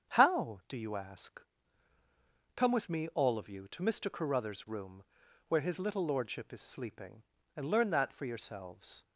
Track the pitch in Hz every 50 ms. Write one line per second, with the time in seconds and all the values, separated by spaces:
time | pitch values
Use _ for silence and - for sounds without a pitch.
0 | _ _ - - 262 349 370 294 165 120 107 95 _ _ - 120 110 107 104 101
1 | 95 95 98 - - - _ - - _ _ _ _ _ _ _ _ _ _ _
2 | _ _ _ _ _ _ _ _ _ _ _ - 247 247 247 226 - - 165 160
3 | 156 165 _ - 139 127 117 110 104 - 101 98 98 98 - - 180 220 214 -
4 | - 196 - - 165 143 139 127 110 107 101 - - 107 110 104 95 95 95 95
5 | 98 _ _ _ _ _ - _ _ _ 165 156 135 180 170 - 185 208 202 208
6 | 175 147 143 135 120 - - - 117 _ - 110 - - - - 127 107 _ -
7 | 101 95 101 110 - _ _ _ _ _ _ - 135 147 196 226 233 208 175 -
8 | 160 - - - 147 123 117 113 - - 110 98 92 90 90 95 - - - -
9 | _ _ _